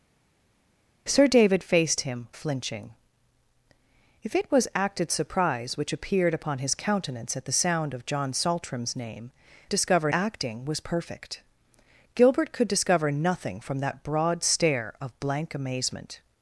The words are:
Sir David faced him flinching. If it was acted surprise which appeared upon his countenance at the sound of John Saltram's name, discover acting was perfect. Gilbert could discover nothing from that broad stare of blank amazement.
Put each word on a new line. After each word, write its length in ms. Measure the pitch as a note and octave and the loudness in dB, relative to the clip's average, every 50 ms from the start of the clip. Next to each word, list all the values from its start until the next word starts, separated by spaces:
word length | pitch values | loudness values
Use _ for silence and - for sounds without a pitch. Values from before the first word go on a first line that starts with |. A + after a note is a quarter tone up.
| _ _ _ _ _ _ _ _ _ _ _ _ _ _ _ _ _ _ _ _ _ | _ _ _ _ _ _ _ _ _ _ _ _ _ _ _ _ _ _ _ _ _
Sir 220 | - - - C#4+ C4+ | 0 4 6 6 8
David 340 | C4 B3 G#3+ G3 F#3+ F3+ - | 8 6 8 6 4 0 0
faced 380 | - F#3+ E3+ E3 D3 - - | 2 2 2 4 2 -2 -4
him 260 | - C#3+ B2 A#2+ A#2+ - - | -4 -6 -8 -8 -12 -14 -18
flinching. 580 | - - D#3 C#3 B2+ - - A2+ G#2 G#2 G#2 A2 _ _ _ _ _ _ _ _ _ _ _ _ _ _ _ _ _ _ _ _ _ _ _ _ _ | -10 -6 -4 -4 -4 -6 -8 -10 -10 -12 -16 -20 _ _ _ _ _ _ _ _ _ _ _ _ _ _ _ _ _ _ _ _ _ _ _ _ _
If 140 | - G#3+ - | -10 -2 0
it 160 | F4+ G4+ _ | 0 0 _
was 160 | D4+ C4 A3 - | 2 2 2 2
acted 380 | _ F3+ G3 G3 - - F3 - | _ -2 -2 -2 0 -2 -2 -2
surprise 680 | - - D3+ _ - F#3+ F3+ E3 C3 A#2+ A#2+ B2+ - | 0 -4 -4 _ 0 0 2 2 0 -2 -6 -8 -6
which 160 | - D3 - | -6 -4 -4
appeared 400 | - C#3+ - - G3+ F#3+ F3 E3 | -4 -8 -4 -2 0 2 2 2
upon 260 | D#3+ D#3 - D#3 C#3+ B2+ | 0 0 -4 -4 -4 -4
his 180 | C#3 - - | -2 -2 -2
countenance 600 | - - G#3 G#3 G3 - - B2+ A#2 A2+ - - | -2 0 0 0 0 -2 -6 -8 -8 -8 -8 -8
at 80 | C3+ - | -8 -4
the 140 | - C3 - | -2 -2 0
sound 340 | - F3+ E3+ E3 D#3 D3 | 0 2 0 0 -2 -4
of 140 | C3 B2 - | -6 -8 -6
John 260 | - C#3+ C#3+ C#3+ C3+ | -4 -4 -2 -2 -2
Saltram's 640 | B2+ - - F3 F3 E3+ - - C3+ B2 A#2+ - - | -2 -2 0 0 -2 -2 -4 -8 -6 -6 -6 -6 -6
name, 380 | C3 A#2+ A2+ - G#2+ A2+ B2 _ _ _ - - - - - | -8 -8 -10 -10 -12 -14 -16 _ _ _ -20 -20 -20 -6 -4
discover 440 | - F#3+ - - F#3 E3+ D#3 D3 | -2 -2 2 2 2 4 4 2
acting 540 | D3 F3 F#3+ A3+ - _ - B2 G#2+ A#2 B2+ | 2 2 0 -2 -4 _ -8 -8 -8 -8 -6
was 140 | D3 D#3 - | -6 -6 -6
perfect. 600 | _ - E3+ E3+ D#3+ - - - - - - - _ _ _ _ _ _ _ _ _ _ _ _ _ _ | _ -2 -4 -4 -4 -6 -14 -16 -12 -14 -16 -16 _ _ _ _ _ _ _ _ _ _ _ _ _ _
Gilbert 400 | _ - A#3+ B3+ B3 - D#4+ - | _ 6 6 8 8 4 -2 -2
could 140 | - - A#3+ | 0 -2 0
discover 440 | G3+ G#3 - - - F3+ E3 D#3 D3 | 2 2 0 2 2 2 4 4 0
nothing 480 | C#3+ C#3+ D#3 F3+ F3+ - - B2+ F2+ G#2 | 0 2 0 0 0 -2 -4 -8 -8 -8
from 200 | - - C#3 C3+ | -6 -6 -4 -2
that 240 | C3+ C3+ - C3+ | -2 -4 -6 -6
broad 400 | _ D3 D3+ D#3 D#3+ E3+ E3+ E3+ | _ -2 0 0 2 2 0 0
stare 500 | - - - - E3+ D#3+ C#3 B2 A2+ G#2 - _ | 0 0 2 4 4 2 2 0 -4 -8 -10 _
of 180 | C#3 B2 _ _ | -12 -12 _ _
blank 360 | C#3 C#3 C#3 D3 D#3+ - - | -4 -4 -2 -2 -4 -6 -6
amazement. 680 | C#3+ C3+ C3 B2+ B2+ B2 - D#3+ - - - - - _ _ _ _ | -6 -6 -4 -4 -4 -4 -4 -6 -8 -12 -14 -18 -20 _ _ _ _